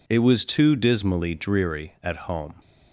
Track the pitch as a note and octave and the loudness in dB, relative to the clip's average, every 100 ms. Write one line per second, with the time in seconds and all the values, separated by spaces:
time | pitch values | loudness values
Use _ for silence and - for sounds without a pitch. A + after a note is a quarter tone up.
0 | _ A#2 A#2+ A#2+ - - D3+ C#3+ A#2+ A#2 | _ 2 4 2 0 2 2 4 2 2
1 | G2 F2+ E2+ E2 - G2+ F2+ D2+ D#2+ _ | 0 0 -2 -4 -2 0 0 -4 -10 _
2 | F2 E2 - E2+ D2+ - _ _ _ | -10 -8 -8 -8 -8 -16 _ _ _